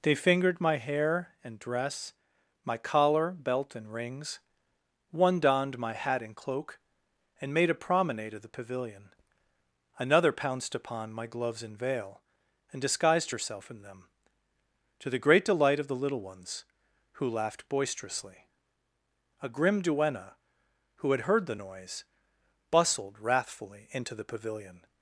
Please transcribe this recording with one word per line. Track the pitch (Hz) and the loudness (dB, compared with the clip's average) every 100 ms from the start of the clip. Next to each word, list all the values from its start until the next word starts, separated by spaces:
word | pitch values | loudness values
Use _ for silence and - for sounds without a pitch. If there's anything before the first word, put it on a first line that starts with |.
They | 156 | 2
fingered | 143 185 180 180 175 | 4 4 4 2 2
my | 165 147 | 0 0
hair | 117 147 151 175 175 _ | -2 0 0 0 -4 _
and | 123 110 | -16 -12
dress, | - 123 139 - - _ _ _ _ _ | -6 -4 -4 -6 -12 _ _ _ _ _
my | - 117 | -6 -6
collar, | - 151 147 151 165 | 0 4 4 4 0
belt, | 180 127 127 139 | -4 -2 -2 -2
and | 117 107 | -12 -10
rings. | 113 120 131 151 - _ _ _ _ _ _ _ | -8 -8 -8 -12 -14 _ _ _ _ _ _ _
One | 160 180 180 | 2 4 6
donned | 147 135 135 127 | 4 4 0 -4
my | 117 | -6
hat | 110 139 131 | -4 -2 -2
and | 113 | -4
cloak, | 110 - 135 - - _ _ _ _ _ _ | -10 -6 -6 -6 -18 _ _ _ _ _ _
and | 135 | -2
made | 156 175 | 2 2
a | |
promenade | 160 - 180 175 110 110 | 2 2 2 2 -2 -8
of | 104 | -12
the | 107 | -12
pavilion; | - 117 127 120 101 101 _ _ _ _ _ _ _ _ - | -12 -6 -6 -6 -12 -20 _ _ _ _ _ _ _ _ -8
another | 127 156 170 | 4 6 4
pounced | - 143 131 - | 2 -4 -4 -6
upon | 123 - 113 110 | -8 -6 -8 -8
my | 110 113 | -8 -8
gloves | 117 120 113 | -4 -4 -4
and | 113 107 | -12 -6
veil, | 127 127 98 - _ _ _ _ _ | -4 -4 -6 -16 _ _ _ _ _
and | 135 | -6
disguised | 139 - 160 165 - | -4 2 4 4 0
herself | 117 - 104 - | -8 -8 -10 -14
in | 113 | -18
them, | 101 95 90 _ _ _ _ _ _ _ _ _ | -18 -20 -20 _ _ _ _ _ _ _ _ _
to | 139 | -4
the | 123 | 2
great | 143 180 | 8 8
delight | - 175 143 143 | 8 6 6 4
of | 139 | -2
the | |
little | 127 139 131 | -2 -2 -4
ones, | 95 92 87 - - _ _ _ _ | -8 -14 -14 -14 -14 _ _ _ _
who | - 131 | -4 -2
laughed | 113 107 - - | 0 -2 -6 -4
boisterously. | 139 139 - 98 - 98 92 _ _ _ _ _ _ _ _ _ _ | -2 -2 -4 -8 -10 -10 -20 _ _ _ _ _ _ _ _ _ _
A | 131 | -10
grim | 117 175 202 | 2 2 4
duenna, | 175 147 151 113 95 - _ _ _ _ _ _ | 2 2 2 0 -12 -20 _ _ _ _ _ _
who | 139 | 0
had | 131 | 0
heard | 117 220 | 2 0
the | 180 | 0
noise, | 107 98 95 92 - - _ _ _ _ _ _ | -8 -8 -14 -12 -14 -14 _ _ _ _ _ _
bustled | 165 170 - 98 107 | 4 4 -2 -6 -6
wrathfully | 110 127 113 - 101 101 110 | 2 2 2 -12 -14 -16 -10
into | 135 120 | -8 -8
the | 110 104 | -8 -8
pavilion. | 113 110 107 98 87 _ _ | -8 -6 -8 -12 -20 _ _